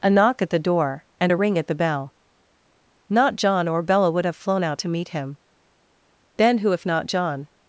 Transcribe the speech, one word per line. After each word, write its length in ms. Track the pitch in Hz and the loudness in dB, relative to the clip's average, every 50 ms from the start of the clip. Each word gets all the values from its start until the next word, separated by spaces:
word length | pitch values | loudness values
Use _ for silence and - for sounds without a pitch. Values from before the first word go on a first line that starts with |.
| - | 2
A 60 | 196 | 4
knock 320 | 196 196 202 233 262 - | 4 4 4 4 2 0
at 80 | 190 - | -2 -2
the 100 | - 165 | -2 -2
door, 460 | 151 180 175 170 151 139 135 147 _ _ _ _ | 0 0 0 0 0 -2 -4 -8 _ _ _ _
and 120 | 180 180 | 0 0
a 80 | 175 | 2
ring 220 | 175 202 208 202 | 2 2 0 0
at 100 | 170 156 | 0 -2
the 80 | - 160 | -2 -2
bell. 400 | 151 170 165 151 139 135 127 _ _ _ _ _ _ _ _ _ _ _ _ _ _ _ _ _ _ _ _ | -2 0 -2 -2 -4 -6 -10 _ _ _ _ _ _ _ _ _ _ _ _ _ _ _ _ _ _ _ _
Not 280 | 196 226 262 269 214 | 2 2 2 2 0
John; 300 | - - 196 196 185 170 | 0 0 0 2 2 0
or 160 | 170 160 165 | 0 -2 -2
Bella 280 | 170 165 190 202 196 170 | 0 2 2 4 4 2
would 140 | 165 180 170 | 2 0 -2
have 120 | 175 160 | -2 -6
flown 260 | - - 196 190 190 | -4 -4 -2 -2 0
out 180 | 180 160 147 - | 0 -2 -4 -4
to 100 | - 175 | -4 -4
meet 200 | 165 170 175 - | -4 -4 -6 -6
him. 300 | - 151 135 135 143 _ _ _ _ _ _ _ _ _ _ _ _ _ _ _ _ _ _ _ _ | -8 -8 -8 -8 -12 _ _ _ _ _ _ _ _ _ _ _ _ _ _ _ _ _ _ _ _
Then 220 | - 214 233 247 226 | 2 2 2 2 2
who, 140 | 202 208 | 2 0
if 120 | 185 170 - | 0 0 -2
not 220 | 185 165 160 - | -2 -2 -2 -2
John? 420 | - - 180 180 165 143 135 143 _ _ _ _ | -2 -4 -2 -2 -2 -4 -8 -10 _ _ _ _